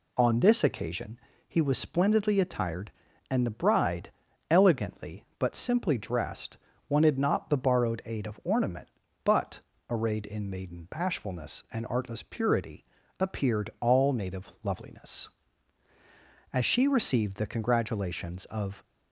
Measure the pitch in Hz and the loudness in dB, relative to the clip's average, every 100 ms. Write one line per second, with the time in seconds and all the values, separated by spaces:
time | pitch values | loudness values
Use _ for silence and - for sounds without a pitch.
0 | _ - 120 113 180 226 139 - 82 - | _ 2 2 6 4 4 0 -2 -6 -6
1 | - 120 _ _ _ 165 143 131 - 175 | -10 -12 _ _ _ -2 0 0 -2 0
2 | 196 214 208 202 180 - 90 85 107 _ | 2 2 2 0 0 -2 -2 -4 -8 _
3 | _ _ _ 131 120 107 190 214 107 87 | _ _ _ 0 0 0 2 2 0 -2
4 | - _ _ _ _ 170 202 139 101 - | -8 _ _ _ _ 6 6 4 -2 -6
5 | 85 85 _ _ 127 - - 240 190 120 | -12 -12 _ _ -2 -2 0 0 0 -2
6 | - 120 85 - - - _ _ _ 147 | 0 -2 -2 -6 -12 -16 _ _ _ 4
7 | 156 135 143 - - 143 131 127 117 117 | 4 4 0 0 0 0 2 2 2 -2
8 | - 110 101 - 165 233 139 82 - _ | -6 -6 -6 -8 -2 0 -2 -6 -12 _
9 | _ _ - 202 - - _ _ - 117 | _ _ 2 2 0 -14 _ _ -6 -2
10 | 113 107 - 107 101 95 92 85 85 151 | 0 -2 -4 -6 -4 -6 -8 -10 -10 -4
11 | 180 - 104 90 73 - - 110 - 123 | -4 -4 -6 -6 -8 -10 -8 -8 -2 -4
12 | - 117 - - 220 113 82 78 _ _ | -4 -10 -10 -4 0 0 -2 -16 _ _
13 | _ _ 190 - 131 107 101 - 117 127 | _ _ -4 0 0 0 -4 -2 2 4
14 | 135 127 92 92 - - 104 92 - - | 4 0 -4 -6 -10 -6 -4 -4 -6 -14
15 | - - - _ _ _ _ _ _ _ | -8 -8 -8 _ _ _ _ _ _ _
16 | - - - - _ 131 123 - 277 269 | -20 -20 -20 -20 _ 0 2 4 4 4
17 | - 120 104 - 107 117 110 120 113 107 | 4 2 0 -2 -4 -2 2 0 0 -2
18 | 95 - 87 90 - 110 98 98 _ _ | -2 -4 -6 -8 -6 -4 -4 -6 _ _
19 | _ | _